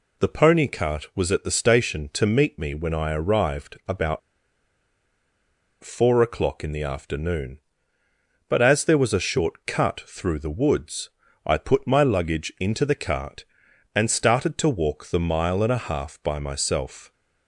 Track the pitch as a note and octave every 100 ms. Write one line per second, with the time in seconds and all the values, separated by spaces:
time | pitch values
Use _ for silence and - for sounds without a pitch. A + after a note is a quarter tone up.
0 | _ _ A#2+ - D#3 E3+ C#3 - D#2+ D2+
1 | - - F2+ F#2+ - - A#2+ A#2+ - D#2+
2 | D2 - G#2 A#2+ D3+ - D#2 D2 E2 D#2+
3 | D#2 D#2 E2 G#2+ E2 C#2+ - - - F#2+
4 | D#2+ D2+ _ _ _ _ _ _ _ _
5 | _ _ _ _ _ _ _ _ - -
6 | B2 A#2+ A#2 - D2 - D#2 D2+ D2 C2+
7 | - D2 E2 E2+ C2 C#2+ _ _ _ _
8 | _ _ _ _ _ C#3 A#2+ D3 - D#3
9 | B2 F#2+ - - E2 - - - A#2 -
10 | - - F#2+ D2+ D2+ E2 D3 D#2+ D2 -
11 | - _ _ _ - D#2 - C3 - C3+
12 | C#3+ F#2 E2 D#2+ - _ F#2 A2 C#3+ D3
13 | - C#2 C2+ - - _ _ _ _ G#2
14 | A2 - A#2+ B2 E3+ - D#3+ G#2 D2+ -
15 | - F2 E2+ D#2+ E2+ F#2+ A2 B2 - D2
16 | C#2 - D#2 D2 C#2+ C#2 - D#2+ C2 -
17 | - _ _ _